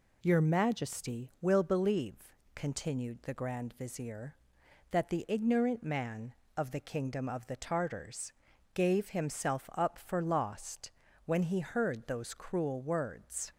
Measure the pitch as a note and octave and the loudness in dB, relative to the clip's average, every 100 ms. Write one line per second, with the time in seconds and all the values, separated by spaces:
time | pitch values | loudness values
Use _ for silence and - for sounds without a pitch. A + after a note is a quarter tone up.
0 | _ _ E3+ E3+ D#3 E3+ A3+ A3+ C#3 - | _ _ 4 6 6 6 4 2 -4 -6
1 | - A#2 C3 _ F3 G3 F3+ F#3 G3 G3+ | -6 -6 -8 _ 4 4 6 2 4 2
2 | A2+ - - _ _ - C#3+ C3+ D#3+ C3 | 0 -8 -20 _ _ -6 -4 -2 -2 -2
3 | B2 A#2 - C3 B2+ B2 A#2+ - B2+ - | -4 -6 -8 -4 -4 -4 -6 -8 -10 -8
4 | A#2+ G#2+ C3 - _ _ - - _ F3 | -8 -8 -10 -12 _ _ -20 -20 _ 0
5 | E3 F3 - G#3+ A3 A#3 A#3+ A#3+ D#3 C#3+ | 2 -2 0 0 4 4 4 0 -2 -2
6 | A#2+ A2 A#2 - _ - C#3 C#3 - D#3+ | -2 -6 -10 -14 _ -4 -2 -4 -4 -2
7 | C3 C3+ B2+ B2 - B2+ - E3+ F3 G2+ | -2 -2 -4 -4 -6 -10 -2 0 0 -4
8 | - - - _ _ _ _ - F3+ F#3+ | -10 -12 -12 _ _ _ _ 2 4 4
9 | G#3 F#3 D3+ - D3+ C3+ - - E3+ - | 2 -2 -2 0 0 -2 -4 0 0 -2
10 | - F3+ E3 D#3+ A2 G#2 - - - _ | -4 -2 2 2 0 -4 -12 -14 -16 _
11 | _ - - E3 E3+ F#3+ D3+ A#3+ A3 C3+ | _ -16 0 2 2 0 0 0 0 -2
12 | - A#2+ A#2+ - - F3+ D3+ C3 C3+ E3 | -4 -4 -4 -10 -4 0 0 -2 -2 -2
13 | A#2+ - - - - | -2 -6 -10 -8 -8